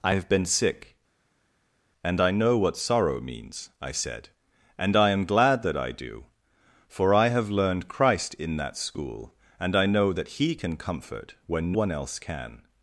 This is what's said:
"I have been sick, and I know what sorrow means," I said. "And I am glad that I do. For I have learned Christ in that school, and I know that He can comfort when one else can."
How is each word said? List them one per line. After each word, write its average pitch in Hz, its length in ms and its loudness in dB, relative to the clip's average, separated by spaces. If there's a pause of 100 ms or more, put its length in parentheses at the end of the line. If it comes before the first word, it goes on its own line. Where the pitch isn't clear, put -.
"I 95 120 2
have 95 160 0
been 95 160 4
sick, - 500 -2 (1120)
and 90 160 0
I 92 100 4
know 113 260 2
what 92 200 2
sorrow 87 420 0
means," 57 520 -12 (100)
I 67 100 -8
said. 62 380 -8 (500)
"And 98 160 0
I 104 160 6
am 98 140 0
glad 120 380 2
that 82 120 -2
I 64 160 -4
do. 58 360 -12 (600)
For 95 260 2
I 107 140 6
have 120 220 0
learned 95 400 0
Christ 123 460 0
in 80 220 -4
that 71 200 -6
school, 57 580 -10 (240)
and 92 160 -2
I 98 100 4
know 101 280 4
that - 260 -6
He 156 160 0
can 82 220 -4
comfort - 580 -8 (100)
when 82 280 -2
one 104 200 0
else 71 280 -6
can." 60 420 -10 (220)